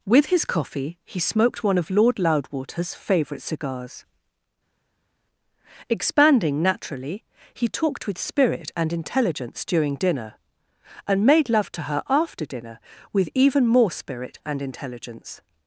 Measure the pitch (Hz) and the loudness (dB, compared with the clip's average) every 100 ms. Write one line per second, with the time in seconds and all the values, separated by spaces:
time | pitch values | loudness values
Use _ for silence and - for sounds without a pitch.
0 | - 254 285 359 - 175 135 143 139 175 | 6 4 4 0 0 -2 -2 -4 -6 -8
1 | - 185 - 214 233 - 208 185 160 190 | -10 -6 -2 2 2 2 2 2 2 4
2 | 233 233 170 156 135 139 131 - 175 - | 4 4 2 2 0 -8 -6 -6 -6 -8
3 | - 185 147 139 - 156 139 127 123 - | 0 0 0 -6 -8 -6 -6 -6 -10 -14
4 | _ _ _ _ _ _ _ _ _ _ | _ _ _ _ _ _ _ _ _ _
5 | _ _ _ _ _ _ _ - - 196 | _ _ _ _ _ _ _ -20 -4 -4
6 | - - 302 262 160 143 180 - - 131 | 0 4 6 6 2 0 0 -2 -8 -8
7 | 135 202 _ _ - - 233 - 311 254 | -8 -10 _ _ -20 -4 -4 -2 -4 -2
8 | - 185 - - 240 127 - - 160 170 | -8 -8 -4 0 2 0 -6 -4 -2 -2
9 | - 262 220 - 120 - - 170 147 139 | -2 -2 0 -2 -8 -10 -2 0 0 0
10 | 185 143 110 - _ _ _ _ _ - | -2 -2 -6 -16 _ _ _ _ _ -14
11 | - 196 220 320 277 220 202 - 139 143 | -2 2 4 4 4 0 0 -6 -4 -4
12 | - 277 330 - 151 123 113 113 - - | 0 0 0 -6 -8 -8 -10 -16 -20 -20
13 | - 202 175 - 269 277 240 240 214 - | -4 -2 0 4 4 4 4 4 4 0
14 | - 123 127 - 151 143 139 123 135 123 | -10 -8 -10 -10 -6 -6 -6 -8 -10 -10
15 | - 113 - - _ _ | -12 -14 -16 -20 _ _